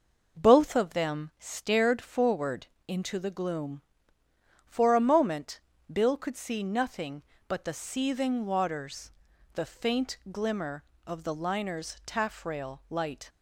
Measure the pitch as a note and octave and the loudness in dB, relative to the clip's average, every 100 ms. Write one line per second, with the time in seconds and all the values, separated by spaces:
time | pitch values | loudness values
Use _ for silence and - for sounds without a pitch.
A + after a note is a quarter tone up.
0 | _ _ _ - - C#4+ G3+ B3+ F3+ F3 | _ _ _ 4 10 10 8 0 0 0
1 | D#3+ D3+ D#3 _ - - - A3 A3+ A#3+ | 0 -2 -8 _ -14 -10 0 4 4 2
2 | - - B3 F3+ C#3+ A#2+ - _ - F#3 | -2 0 2 2 -2 -4 -10 _ -6 -6
3 | F3+ G3 F#3+ F#3 F3+ E3 C#3+ C#3+ _ _ | -4 -4 -6 -4 -4 -4 -6 -10 _ _
4 | _ _ _ _ _ _ _ - A#3 A#3 | _ _ _ _ _ _ _ 2 4 6
5 | A#3+ D#4+ A#3 D3+ - - _ _ - D#3+ | 6 4 4 -2 -8 -16 _ _ -8 0
6 | A3+ C#4+ - B3 - A3+ G3 A3 B3+ - | 2 0 -6 -10 -6 -4 -2 -2 -4 -4
7 | D3+ C#3+ _ _ _ F#3 - D3+ - C4 | -10 -10 _ _ _ -6 -6 -10 -8 -4
8 | C4+ C4 C4 B3 G3+ F#3+ F3+ D#3 C#3 - | -2 0 -2 -2 0 0 0 -2 -8 -14
9 | - _ _ _ _ - D#3 - A#3 B3 | -18 _ _ _ _ -8 -8 -4 -2 0
10 | B3+ - F#3+ G3+ A3 G#3 D3+ D3 _ _ | -2 -8 -12 -4 -4 -2 -6 -8 _ _
11 | - E3 E3 D#3 F3 G3+ G3+ E3 D#3+ - | -12 -8 -6 -4 -4 -2 -4 -6 -10 -14
12 | - A#3 G#3+ - E3+ D3 C3+ C3+ _ E3 | -6 -4 -4 -4 -6 -6 -6 -10 _ -4
13 | D#3+ C3 - _ | -4 -6 -16 _